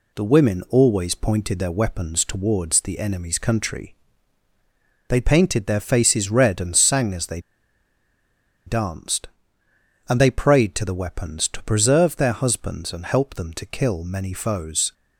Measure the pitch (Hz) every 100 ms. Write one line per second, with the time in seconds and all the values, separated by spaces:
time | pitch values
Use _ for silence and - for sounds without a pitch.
0 | _ - 104 151 131 90 - 123 131 101
1 | 87 - - 107 101 92 92 87 110 -
2 | 82 82 - 98 98 101 82 - - 87
3 | 104 92 85 - - 113 - - - _
4 | _ _ _ _ _ _ _ _ _ _
5 | _ 123 - 151 185 117 98 104 - 123
6 | 117 117 98 113 123 90 87 85 - 139
7 | 113 90 - 82 - _ _ _ _ _
8 | _ _ _ _ _ _ - 113 101 80
9 | - - - _ _ _ _ _ _ _
10 | - 123 135 - 143 143 107 - 95 90
11 | 87 - 82 78 - - - 107 104 147
12 | 175 - 131 113 131 - 98 85 85 87
13 | 87 127 139 - 82 80 - - 135 85
14 | 87 95 92 95 113 101 78 80 - _
15 | _